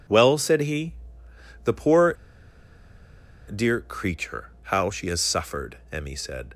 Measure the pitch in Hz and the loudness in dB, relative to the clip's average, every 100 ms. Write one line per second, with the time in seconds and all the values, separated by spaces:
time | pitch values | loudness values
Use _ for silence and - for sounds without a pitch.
0 | - 104 123 147 - 156 147 151 165 - | 4 6 6 4 2 0 0 -6 -8 -12
1 | - - - - - - - - 147 165 | -18 -20 -20 -20 -20 -4 -4 0 4 6
2 | 175 - - - - - - - - - | 4 0 -14 -20 -20 -20 -20 -20 -20 -20
3 | - - - - - 101 120 120 - - | -20 -20 -20 -20 -14 -2 0 0 -6 -6
4 | 95 82 - 55 - - - 95 92 - | -4 -4 -8 -12 -14 -20 -4 -2 -2 -4
5 | 90 85 - 85 - 73 67 - - 78 | -6 -4 -2 -2 -4 -10 -10 -16 -12 -12
6 | 69 67 - 67 62 | -10 -12 -12 -12 -14